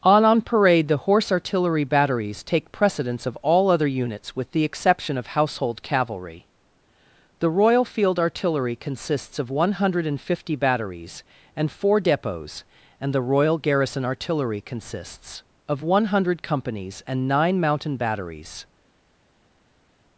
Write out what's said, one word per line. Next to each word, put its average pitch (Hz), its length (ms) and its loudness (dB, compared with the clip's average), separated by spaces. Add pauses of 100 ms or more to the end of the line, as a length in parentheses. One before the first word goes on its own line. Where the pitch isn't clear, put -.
On 208 220 8
on 220 160 6
parade 180 460 4
the 147 180 0
Horse 202 260 4
Artillery 175 520 0
batteries 127 580 0
take - 300 -2
precedence 123 560 0
of 117 160 -6
all 180 260 4
other 156 160 4
units, 123 500 -4
with 127 160 -6
the 156 120 0
exception 156 520 0
of 123 120 -6
Household 143 560 -2
Cavalry. 98 640 -6 (920)
The 165 140 0
Royal 226 340 4
Field 190 320 0
Artillery 160 580 0
consists - 600 -6
of 127 140 -4
one 165 220 0
hundred 170 460 -2
fifty - 360 -4
batteries 113 680 -4 (320)
and 156 160 -2
four 202 280 2
depots, 107 640 -2 (360)
and 135 140 -4
the 135 80 2
Royal 139 380 2
Garrison 139 440 -2
Artillery 127 560 -4
consists - 840 -12 (260)
of 147 140 -4
one 190 220 2
hundred 185 360 0
companies 110 640 -6
and 131 220 -4
nine 160 320 0
mountain 151 360 -2
batteries. 101 680 -6 (1500)